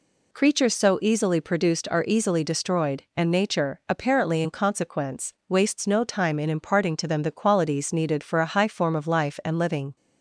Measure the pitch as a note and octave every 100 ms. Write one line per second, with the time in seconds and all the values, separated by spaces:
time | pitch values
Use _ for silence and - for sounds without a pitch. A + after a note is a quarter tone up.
0 | _ _ _ - C#4+ - B3+ - G3+ F#3
1 | G#3 A3+ G3+ E3+ - E3 F3 E3 - E3+
2 | - A3 G#3+ E3+ D#3 D#3+ - F3+ D3+ C3+
3 | _ - E3+ F3+ G3+ - C#3+ - - F#3
4 | B3 C4+ E3+ E3 D#3+ - G3+ G#3 E3+ -
5 | C#3 C3+ - _ _ F#3+ G#3+ - - G3+
6 | A#3 - E3+ D3+ D3+ D#3 - G3 F#3+ D#3+
7 | D#3 D#3 D3+ - G#3 G3+ D#3 C#3+ - E3
8 | D#3+ D3+ - E3 D#3+ G3+ G#3+ - E3 D#3+
9 | D3+ E3 D3 - - E3 E3+ D#3 C#3 -
10 | _ _